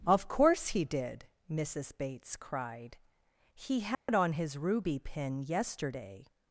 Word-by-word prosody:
"Of 190 +3 +6
course 320 +6 +6
he 195 -6 +2
did," 135 -4 -4 0.2
Missus 155 -3 -3
Bates 135 -3 -6
cried. 120 -3 -7 0.6
"He 265 -3 -1
had 235 +2 -2
on 180 -4 +5
his 160 -2 -2
ruby 175 -1 0
pin 135 -2 -5
yesterday." 135 - -4
155 Hz, 130 wpm, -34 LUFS, 135-195 Hz, 0.6 s, Of